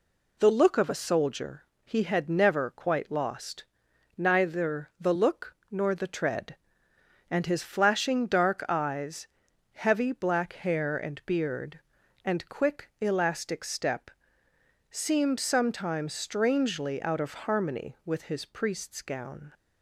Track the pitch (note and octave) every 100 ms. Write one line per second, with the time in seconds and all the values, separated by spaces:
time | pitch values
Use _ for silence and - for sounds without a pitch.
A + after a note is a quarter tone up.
0 | _ _ _ _ G#3+ A3 F4+ - F3 -
1 | - E3+ C#3+ - C#3 C#3 _ _ _ A3+
2 | F3 F#3+ D3+ E3 G3+ D3+ B2 - F3 D#3
3 | - D3+ B2+ B2+ - - - _ _ _
4 | _ - F3 F#3 F3+ E3+ D#3+ D3+ D3 _
5 | F3 F3 A#3+ - - _ _ G3 G3 F#3+
6 | F#3 - D3+ - - - _ _ _ _
7 | _ _ _ F3 E3+ F3 - - G3 G#3+
8 | - B3+ A#3 F#3 F3+ G3 - E3+ D3 C#3
9 | C#3+ D#3+ - _ _ _ _ - A3 G#3
10 | B3 B3+ F3+ F3 F3 - F#3 D#3+ D3 D3+
11 | - C#3+ - F3 D#3 B2+ C#3 D#3+ _ _
12 | _ _ - F3 - - C#4+ C#4+ - _
13 | G#3 F#3+ E3+ E3+ - E3 - - D3 B2
14 | - _ _ _ _ _ _ _ _ -
15 | - D4+ C#4+ C4 - B3+ A#3+ A3+ F#3 D#3+
16 | D#3 - - G#3 A3+ C#4 B3+ D#3+ C#3+ C#3
17 | E3 D#3+ D3 - - G#3+ F3 B2+ - -
18 | - D#3+ - D3 - - A3 F#3 - -
19 | - C3 B2 D3 D3 _ _ _